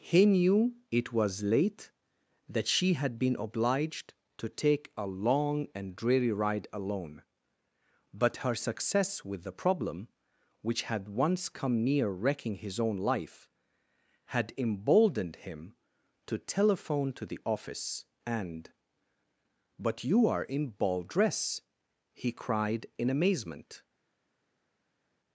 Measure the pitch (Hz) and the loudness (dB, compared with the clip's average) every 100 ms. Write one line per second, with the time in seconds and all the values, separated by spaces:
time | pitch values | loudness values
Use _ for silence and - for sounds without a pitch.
0 | - 170 208 190 180 202 240 240 _ 120 | 6 6 8 6 6 6 2 -2 _ 0
1 | 120 113 107 95 104 113 202 - - _ | 2 2 2 0 2 4 2 -2 -20 _
2 | _ _ _ _ - 110 - - 180 143 | _ _ _ _ -4 -2 0 2 2 2
3 | 139 117 127 127 107 113 120 131 160 - | 0 0 0 0 -2 0 2 2 -2 -6
4 | - _ _ - 110 - 147 147 - - | -14 _ _ -10 -8 0 2 2 -2 -6
5 | 101 95 107 143 147 147 - 101 98 92 | -6 -2 2 2 2 -2 -4 -8 -10 -4
6 | 117 131 123 101 104 107 - 104 98 101 | 2 2 2 0 0 -2 -6 -6 -4 -4
7 | 82 76 _ _ _ _ _ _ _ _ | -6 -12 _ _ _ _ _ _ _ _
8 | _ 104 120 - 127 117 - - - 202 | _ -2 -2 0 -4 -2 -4 -4 -2 0
9 | 190 - 98 98 92 - 175 185 98 80 | 0 -6 -8 -8 -8 -2 0 0 -2 -6
10 | 113 _ _ _ _ _ 110 113 - 110 | -12 _ _ _ _ _ -4 -4 -2 -4
11 | 98 101 156 180 - - 131 117 120 143 | -4 -2 0 0 -4 -4 0 2 2 2
12 | 107 92 120 143 117 95 104 98 113 98 | 0 0 -2 -2 -6 -6 -6 -2 -2 0
13 | 104 123 78 - - _ _ _ _ _ | -2 -2 -4 -14 -20 _ _ _ _ _
14 | _ _ _ 123 113 - 117 101 110 190 | _ _ _ -4 -2 -2 -2 -2 4 6
15 | 226 120 87 - 98 78 80 _ _ _ | 6 2 -6 -6 -12 -10 -14 _ _ _
16 | _ _ - 110 - - 208 190 - 147 | _ _ -6 -6 -2 2 2 2 -2 -2
17 | 139 131 104 87 113 107 - - - - | -2 -4 -8 -6 -4 -4 -6 -10 -10 -10
18 | - _ - 117 92 82 80 _ _ _ | -14 _ -6 -4 -4 -8 -12 _ _ _
19 | _ _ _ _ _ _ _ - 113 - | _ _ _ _ _ _ _ -2 -2 -2
20 | 120 214 214 90 - 139 143 107 101 92 | 0 4 4 2 -2 -4 -4 0 0 0
21 | 90 175 214 - - - _ _ _ _ | -2 0 2 0 -6 -8 _ _ _ _
22 | _ - 123 - - 110 107 113 - - | _ -6 -6 -4 -2 0 0 -2 -6 -4
23 | 120 135 185 165 95 78 - - _ _ | -2 2 2 0 -6 -12 -14 -20 _ _
24 | _ _ _ _ _ _ _ _ _ _ | _ _ _ _ _ _ _ _ _ _
25 | _ _ _ | _ _ _